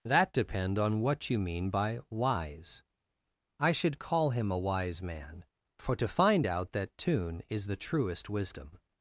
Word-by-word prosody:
"That - - +5
depend 95 +2 0
on 105 +1 +2
what 140 +4 +1
you 125 - +2
mean 90 -1 -2
by 105 +4 0
wise. 85 - -2 0.8
I 155 +3 +5
should 155 -1 +2
call 160 -3 +2
him 115 -5 -1
a 90 - 0
wise 90 -2 -1
man, 85 -1 -10 0.3
for - - -2
to - - 0
find 185 -2 +5
out 90 +1 -2
that 100 -2 -4
tune 85 0 0
is 105 -2 -4
the 100 -1 -3
truest 105 - -1
wisdom. 95 -5 -4
100 Hz, 165 wpm, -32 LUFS, 90-120 Hz, 0.8 s, That